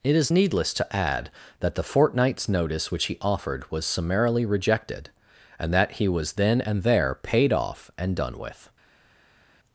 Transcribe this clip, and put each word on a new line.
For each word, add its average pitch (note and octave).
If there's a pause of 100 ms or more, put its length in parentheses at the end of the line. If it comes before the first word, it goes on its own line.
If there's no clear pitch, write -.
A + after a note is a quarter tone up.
It D3
is D#3+
needless E3+
to -
add C#2+ (300)
that F2
the F2+
fortnight's C3
notice E2
which -
he -
offered D2
was D#2+
summarily A2+
rejected, G#2 (500)
and D#2+
that F#2
he G#2
was E2+
then A2
and G#2
there F2
paid B2
off A#1
and F#2
done B1
with. - (1040)